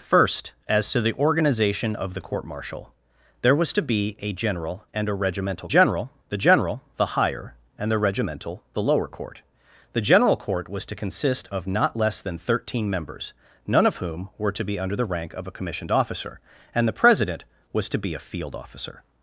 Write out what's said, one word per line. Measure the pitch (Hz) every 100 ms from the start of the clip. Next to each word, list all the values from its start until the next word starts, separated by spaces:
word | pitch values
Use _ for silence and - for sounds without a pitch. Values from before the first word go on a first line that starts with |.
First | - 185 113 - - _ -
as | 107 -
to | 131
the | 113
organization | 113 147 156 151 113 104 98 113
of | 104 95
the | 92
court | - 101
martial, | 82 73 - - - _ _ _ _ _
there | 123
was | 143 165
to | -
be | 143 107 104 -
a | 104
general | 95 110 90 80 92 _
and | 107 104
a |
regimental | 101 95 95 95 92 85
general, | 147 170 87 117 _ _
the | 104
general, | 127 180 87 113 _ -
the | 101 -
higher | 98 62 - - _ -
and | 107
the | 110
regimental | 104 104 101 76 - 90 _
the | -
lower | 107 143 73
court. | - - - _ _ _ - _
The | 117
general | 107 190 240 139
court | - 90 90
was | 98 -
to | -
consist | 98 - 139 131 -
of | 98 90
not | 98 147 113
less | 110 -
than | 95 85
thirteen | - 117 - 120 107
members | 95 71 58 - _ _ _ -
none | 131 214
of | -
whom | 87 82 98 -
were | 104
to | - 98
be | 98
under | 95 101
the | 110
rank | 87 85
of | - 95
a |
commissioned | - 90 85 85
officer | 117 123 - - - _ - - 120
and | 117
the |
president | - 240 180 90 80 - _ _
was | 110 101
to | 117
be | 95
a | 76
field | - 87 76 58
officer. | - - - - _ _